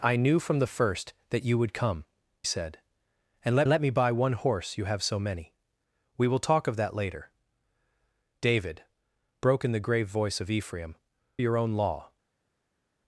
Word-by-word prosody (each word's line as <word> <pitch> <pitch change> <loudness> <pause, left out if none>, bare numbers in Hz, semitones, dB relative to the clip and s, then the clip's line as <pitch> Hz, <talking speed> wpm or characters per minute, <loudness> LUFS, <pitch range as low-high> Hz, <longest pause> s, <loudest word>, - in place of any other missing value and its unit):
"I 120 0 +5
knew 135 +7 +5
from 160 -2 0
the 130 - +3
first - - -1 0.2
that 120 - -1
you 120 -1 +2
would 115 -4 0
come," 95 -11 -2 0.4
said, - - -3 0.6
"and 120 - +2
let 145 +2 +5
let 155 +2 +5
me 140 -2 +2
buy 125 -1 +3
one 125 +2 +2
horse 105 - -2
you 105 - -2
have 105 -1 -3
so 105 +1 +1
many." 95 -5 -6 0.6
"We 125 0 +3
will 130 +1 +2
talk 155 +2 +2
of 115 - -1
that 105 -2 -2
later." 100 -3 -6 1.1
"David," 115 -5 +1 0.6
broke 130 +1 +3
in 130 - +1
the 110 - 0
grave 115 0 0
voice 105 0 -1
of - - -7
Ephraim, 90 -6 -4 0.4
"your 115 -2 +1
own 115 -1 0
law!" 105 -1 -2
115 Hz, 175 wpm, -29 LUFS, 105-125 Hz, 1.1 s, I